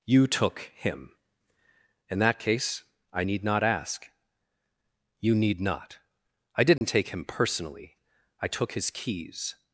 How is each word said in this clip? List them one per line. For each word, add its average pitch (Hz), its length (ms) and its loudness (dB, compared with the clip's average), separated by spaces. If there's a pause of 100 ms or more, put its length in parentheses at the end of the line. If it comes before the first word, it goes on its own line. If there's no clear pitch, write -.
"You 131 200 8
took - 500 0
him. 67 360 -6 (960)
In 95 100 -2
that 113 200 2
case - 440 -4 (300)
I 90 100 0
need 95 220 -2
not 104 200 2
ask" 104 460 -2 (1080)
"You 113 160 2
need 104 240 2
not. 92 400 -4 (560)
I 113 80 2
didn't 139 220 4
take 107 240 0
him 90 160 -8
personally. - 720 -4 (420)
I 92 80 -4
took - 280 -4
his - 160 -4
keys." - 640 -8 (180)